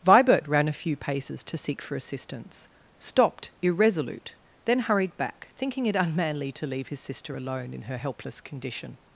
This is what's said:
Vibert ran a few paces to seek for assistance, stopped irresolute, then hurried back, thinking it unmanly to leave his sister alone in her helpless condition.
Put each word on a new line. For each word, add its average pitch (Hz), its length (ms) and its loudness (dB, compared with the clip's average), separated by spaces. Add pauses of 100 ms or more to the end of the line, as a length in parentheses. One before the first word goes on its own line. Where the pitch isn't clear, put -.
Vibert 214 440 8
ran 147 200 4
a 151 60 -2
few 151 240 -2
paces 139 460 -6
to - 140 -6
seek - 220 -4
for - 160 -8
assistance, - 720 -10 (300)
stopped - 540 2 (100)
irresolute, 180 720 0 (300)
then 247 140 2
hurried 196 360 0
back, - 400 -6
thinking 262 300 -4
it 208 100 0
unmanly 156 580 0
to - 120 -6
leave 131 220 -4
his 143 120 -8
sister - 380 -10
alone 131 380 -6
in 127 100 -10
her 123 140 -8
helpless 131 440 -8
condition. - 600 -10 (160)